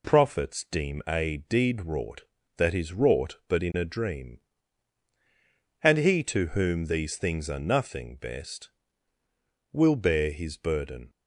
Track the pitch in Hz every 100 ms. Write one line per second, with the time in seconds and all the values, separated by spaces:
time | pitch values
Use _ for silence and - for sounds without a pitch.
0 | - 151 139 - 69 - - 80 71 71
1 | 80 82 80 76 - 117 123 117 82 73
2 | 55 - _ _ _ - 85 92 80 90
3 | 135 71 69 - _ 87 87 87 85 113
4 | 113 73 62 60 _ _ _ _ _ _
5 | _ _ _ _ _ _ _ _ 156 156
6 | 160 180 - 104 82 101 90 85 82 82
7 | 78 - 92 80 76 69 76 139 - 76
8 | 60 65 60 64 82 - - _ _ _
9 | _ _ _ _ _ _ _ 143 160 143
10 | 92 78 76 73 82 76 82 78 69 62
11 | 60 _